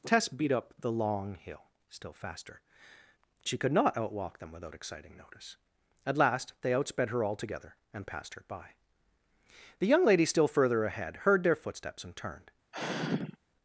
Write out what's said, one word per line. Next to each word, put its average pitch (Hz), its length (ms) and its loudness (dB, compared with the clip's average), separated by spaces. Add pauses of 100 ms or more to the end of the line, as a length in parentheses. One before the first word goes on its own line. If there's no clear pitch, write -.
Tess 226 220 2
beat 135 240 -2
up 120 280 0
the 120 120 -2
long 104 440 0
hill 80 300 -16 (240)
still - 240 -14
faster; - 480 -14 (880)
she 127 100 -2
could 135 140 2
not 196 240 2
outwalk 101 420 -6
them 82 140 -14
without 85 220 -12
exciting 78 420 -14
notice. - 400 -20 (500)
At 139 120 0
last 127 340 2 (100)
they 131 80 0
outsped 123 400 0
her 120 140 0
altogether, 104 520 -6 (160)
and 104 140 -10
passed - 280 -10
her - 120 -16
by. - 240 -12 (1080)
The 190 80 2
young 320 160 6
lady 185 220 8
still 151 220 4
further 120 360 4
ahead 98 340 -6
heard 196 240 4
their 170 140 4
footsteps - 480 -10
and 90 120 -14
turned. - 360 -12 (1120)